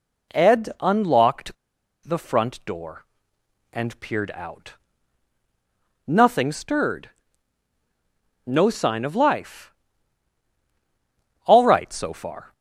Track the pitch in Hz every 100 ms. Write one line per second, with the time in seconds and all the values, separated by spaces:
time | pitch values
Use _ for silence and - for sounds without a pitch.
0 | _ _ _ 135 180 240 214 - 165 214
1 | 190 123 117 - - - _ _ _ _
2 | 131 160 - 123 117 - - 85 82 -
3 | _ _ _ _ _ _ _ 117 117 -
4 | - 110 101 - 85 - - - _ _
5 | _ _ _ _ _ _ _ _ _ _
6 | - 175 240 - 131 156 - 294 175 78
7 | - _ _ _ _ _ _ _ _ _
8 | _ _ _ _ - 135 208 214 143 110
9 | 131 190 285 127 87 - - _ _ _
10 | _ _ _ _ _ _ _ _ _ _
11 | _ _ _ _ - 220 247 107 - -
12 | 87 80 85 73 - _